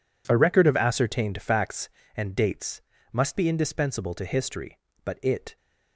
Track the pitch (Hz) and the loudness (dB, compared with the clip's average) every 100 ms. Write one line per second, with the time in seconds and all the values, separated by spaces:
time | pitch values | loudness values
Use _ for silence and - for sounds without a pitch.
0 | _ _ - 117 165 190 165 131 120 - | _ _ 0 4 6 6 4 4 0 0
1 | 117 - 107 95 - 110 98 - - _ | -2 0 -4 -4 0 0 0 -6 -14 _
2 | _ - 101 95 107 - - - _ _ | _ -8 -4 0 0 0 -10 -14 _ _
3 | _ 117 139 - 165 165 156 - 143 120 | _ -2 -2 0 0 0 -2 0 -2 -2
4 | 92 87 95 135 - - 67 - _ _ | -6 -6 -2 -2 -2 -8 -10 -16 _ _
5 | - 95 131 117 - - _ _ _ | -8 -4 -2 -2 -6 -20 _ _ _